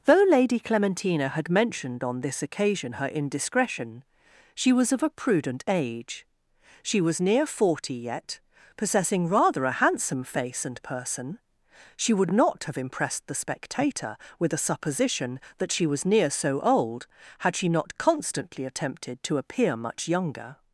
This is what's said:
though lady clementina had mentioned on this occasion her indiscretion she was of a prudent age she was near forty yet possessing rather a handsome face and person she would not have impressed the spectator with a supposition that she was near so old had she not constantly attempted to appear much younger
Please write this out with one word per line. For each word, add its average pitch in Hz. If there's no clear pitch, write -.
though 370
lady 254
clementina 190
had 151
mentioned 170
on 127
this 135
occasion 185
her 135
indiscretion 139
she -
was 247
of 262
a 311
prudent 147
age 123
she -
was 165
near 220
forty 170
yet 120
possessing 190
rather 175
a 127
handsome 240
face 127
and 127
person 131
she -
would 185
not 240
have 147
impressed -
the 143
spectator 143
with 170
a 151
supposition 143
that 185
she 170
was 143
near 190
so 139
old 131
had 175
she 180
not 165
constantly -
attempted -
to 151
appear 151
much -
younger 151